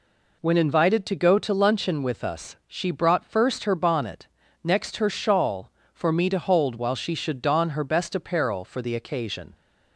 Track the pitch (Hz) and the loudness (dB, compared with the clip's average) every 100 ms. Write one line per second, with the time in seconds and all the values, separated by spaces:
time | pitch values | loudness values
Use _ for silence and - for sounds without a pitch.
0 | _ _ _ _ 165 170 160 156 175 214 | _ _ _ _ 2 4 4 4 4 2
1 | - 147 175 202 - 196 202 220 - 156 | -2 2 4 4 2 2 2 2 -2 -2
2 | 127 117 101 82 - - _ - 180 151 | -2 -4 -6 -6 -14 -20 _ -6 -6 0
3 | 165 175 _ 220 247 - 214 180 170 160 | 2 2 _ 0 0 0 -2 0 2 0
4 | 113 85 - _ _ _ - 202 - - | -2 -10 -20 _ _ _ -2 0 -2 -2
5 | 214 - - 196 131 98 - _ _ _ | -2 0 0 2 2 -2 -10 _ _ _
6 | 170 160 185 185 - 180 139 117 120 127 | 0 2 0 0 2 2 2 -2 -4 -4
7 | - 160 - 135 147 156 170 147 139 160 | -4 -4 -4 -2 0 2 0 -2 0 -2
8 | 175 180 - 170 127 95 92 131 117 117 | 0 -8 -4 -2 0 -2 -6 -6 -4 -6
9 | - 135 113 95 82 - _ _ _ | -4 -6 -6 -8 -12 -20 _ _ _